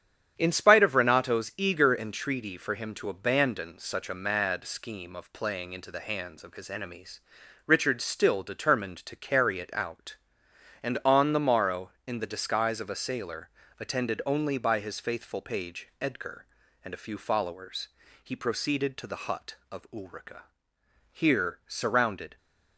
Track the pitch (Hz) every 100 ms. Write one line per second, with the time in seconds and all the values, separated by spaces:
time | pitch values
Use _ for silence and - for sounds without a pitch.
0 | _ _ _ - 165 - 208 214 196 131
1 | 120 127 127 117 110 - 196 160 139 120
2 | 110 - - 131 107 90 - 104 113 101
3 | 104 92 120 139 135 98 82 85 - 95
4 | - 90 98 104 98 90 - - - 101
5 | 87 90 - - 107 95 90 92 90 87
6 | 104 104 90 80 87 101 95 101 95 87
7 | 92 - _ - - - - 156 147 120
8 | - - 190 101 92 98 156 131 98 87
9 | - - - 135 120 90 87 - 87 82
10 | - - _ _ _ _ - - 120 123
11 | 131 135 147 151 143 117 98 90 92 _
12 | - 120 107 104 - 110 113 110 101 98
13 | - 127 92 80 85 _ - _ 110 131
14 | 123 107 139 147 151 135 117 110 104 -
15 | - 117 - 101 - 107 87 87 - _
16 | 139 123 - - - _ _ _ 92 -
17 | - 104 - 107 90 87 92 - - _
18 | - - - 123 123 107 - 143 139 131
19 | 98 98 - 95 - - _ 98 - 113
20 | 92 80 - - - _ _ _ _ _
21 | _ - 160 117 90 - _ - 117 123
22 | 117 95 80 - _ _ _